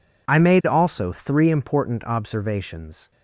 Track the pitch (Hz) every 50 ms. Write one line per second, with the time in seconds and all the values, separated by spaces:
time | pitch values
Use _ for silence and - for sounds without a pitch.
0 | _ _ _ _ _ - 139 156 170 175 185 185 - - 127 156 175 165 - -
1 | 101 90 87 - - - 139 147 156 165 160 147 - - - 143 - - 120 107
2 | - - 117 117 107 - - 107 101 110 104 101 92 - - 80 80 78 78 -
3 | - _ _ _